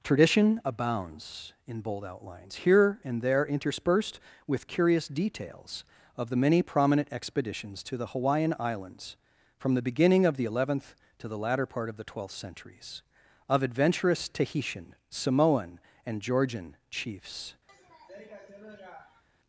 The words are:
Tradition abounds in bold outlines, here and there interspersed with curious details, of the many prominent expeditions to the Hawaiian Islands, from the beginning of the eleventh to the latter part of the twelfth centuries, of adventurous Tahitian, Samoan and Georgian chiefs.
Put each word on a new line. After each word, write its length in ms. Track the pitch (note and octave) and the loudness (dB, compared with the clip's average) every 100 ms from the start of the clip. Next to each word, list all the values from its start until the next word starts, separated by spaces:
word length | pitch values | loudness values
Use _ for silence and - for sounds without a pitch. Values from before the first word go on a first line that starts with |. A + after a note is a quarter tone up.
Tradition 560 | - C#3 D#3+ G#3+ G#3+ A3 | 2 6 6 8 4 4
abounds 880 | C3+ A2+ A#2+ A2+ F2 D#2 - - - _ - | -2 -2 -2 -2 -4 -12 -16 -16 -16 _ -12
in 140 | A2+ | -8
bold 220 | G#2+ G2+ | -6 -6
outlines, 520 | G2 F#2 G#2+ F2+ F2+ | -8 -12 -14 -16 -14
here 440 | - F3+ G3 G3+ G3+ | -2 6 6 6 2
and 180 | C3+ A#2+ | -4 -2
there 240 | B2 C3+ | 2 2
interspersed 760 | C#3+ C#3+ D3 - - F#3 - - - - - | 2 -2 -2 -2 2 2 0 -12 -20 -18 -4
with 200 | C3 - | -4 -4
curious 400 | - E3+ E3 - | 0 2 2 0
details, 760 | C#3 G#3+ - F2 E2+ - - - _ _ - | -4 -4 -4 -14 -14 -16 -16 -16 _ _ -8
of 120 | A#2 | -2
the 60 | |
many 260 | B2 C#3 E3+ | 2 4 4
prominent 460 | - D3 C#3+ C#3+ C#3+ | 4 2 4 2 0
expeditions 680 | B2 - - A2+ F#2+ G#2 F#2+ | -8 -4 -4 -4 -8 -10 -14
to 140 | - | -10
the 120 | B2 A#2 | -8 -6
Hawaiian 460 | C3 C3 D3+ D#3+ D#3+ | -2 0 2 0 -2
Islands, 560 | A#2 G#2+ F#2 - - - _ _ _ _ | -4 -4 -10 -16 -18 -18 _ _ _ _
from 180 | C3+ | 0
the 60 | B2+ | 0
beginning 440 | B2 A#2+ F3 F#3 | 0 4 6 6
of 100 | F3+ | 4
the 80 | C3 | 2
eleventh 500 | A2+ A2+ C3 C#3 - _ _ _ | -2 0 0 -2 -4 _ _ _
to 80 | A2 | -10
the 80 | G#2+ | -6
latter 280 | A2 C3 | -2 -2
part 220 | C3 B2 A2+ | -2 -4 -6
of 80 | |
the 80 | G#2+ | -8
twelfth 320 | G#2+ - G2 | -12 -10 -10
centuries, 680 | - G2 E2+ F#2+ - - - _ _ _ _ - | -12 -14 -14 -20 -20 -18 -18 _ _ _ _ -2
of 160 | C3+ | 0
adventurous 640 | C3 A#2+ D3+ F3 F3+ E3+ - | 0 2 2 4 0 0 -4
Tahitian, 680 | - C3+ D3+ - G2+ E2 - _ | -4 -2 -2 -6 -10 -16 -20 _
Samoan 680 | - C#3+ C3 D#3+ C3+ F2 F2 _ _ | -6 0 4 4 2 -2 -16 _ _
and 160 | - G#2+ | -8 -8
Georgian 540 | G2+ B2+ C3+ A2+ D#2+ C#2+ _ | -2 0 0 -4 -10 -18 _
chiefs. 680 | - A#2 G2 - - - - _ _ _ - - G3 G#3+ G3+ F#3+ G3+ G#3+ G3+ F#3 D#3+ - _ _ _ | -10 -10 -12 -14 -14 -16 -18 _ _ _ -20 -20 -20 -18 -20 -20 -20 -20 -20 -20 -20 -20 _ _ _